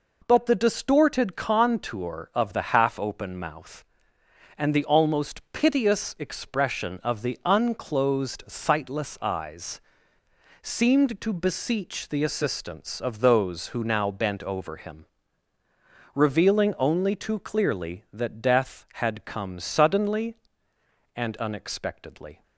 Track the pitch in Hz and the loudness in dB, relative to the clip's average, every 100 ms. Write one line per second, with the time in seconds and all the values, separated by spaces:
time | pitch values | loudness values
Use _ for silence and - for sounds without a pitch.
0 | _ _ - 240 240 220 233 - - 277 | _ _ 4 4 4 2 2 0 2 4
1 | 302 - 214 - - 214 240 226 - 104 | 6 2 -2 -4 0 2 2 2 -4 -6
2 | 87 80 - 117 104 101 - 120 113 - | -6 -8 -6 -2 -2 -2 2 4 4 0
3 | 104 - 98 92 85 78 - - _ _ | -6 -6 -8 -8 -8 -10 -18 -20 _ _
4 | _ _ _ _ - - 151 147 143 151 | _ _ _ _ -20 -4 0 0 4 4
5 | 156 147 147 - _ - 302 269 214 202 | 4 0 -4 -10 _ 0 0 2 0 0
6 | - - 160 - - 135 135 - 92 92 | -4 -10 -12 -10 -6 -2 0 -2 -6 -4
7 | 117 110 120 127 170 208 240 226 - 143 | -4 -2 -4 -4 0 2 2 -4 -4 0
8 | 139 135 135 - - - - 156 127 147 | 0 0 -4 -8 -14 -4 2 2 0 -8
9 | 143 - 110 85 78 82 - - _ _ | -8 -4 -4 -4 -6 -12 -14 -14 _ _
10 | _ _ _ _ _ _ - - 240 277 | _ _ _ _ _ _ -10 0 4 4
11 | 269 220 220 180 185 - - 143 - - | 4 0 -4 -2 -2 -2 -4 -4 -4 -10
12 | - 147 147 - 143 - - 80 - - | -4 -2 -2 0 -4 -4 -8 -10 -10 -6
13 | 127 107 123 117 92 85 - 127 113 110 | -6 4 6 6 2 -4 -6 -4 0 0
14 | 101 98 110 101 85 95 90 80 85 78 | 0 0 -2 -2 -4 -6 -6 -12 -14 -16
15 | 82 _ _ _ _ _ _ _ _ - | -20 _ _ _ _ _ _ _ _ -20
16 | - 139 147 135 185 208 208 - 135 170 | -8 2 4 6 4 6 2 2 2 2
17 | 190 202 - 214 - 214 185 98 85 92 | 0 -2 -4 -6 -2 0 0 0 -6 -8
18 | _ 107 117 110 127 127 127 - _ - | _ -6 -6 -2 2 2 2 -12 _ -4
19 | 117 107 - 113 95 90 - - 156 202 | -4 -4 -10 -8 -6 -8 -2 4 4 4
20 | 208 214 226 - _ _ _ _ _ _ | 0 -2 -6 -10 _ _ _ _ _ _
21 | _ - 117 107 110 107 - - 92 - | _ -6 -4 -4 -6 -6 -8 -6 -8 -8
22 | 76 73 78 76 _ | -18 -14 -16 -16 _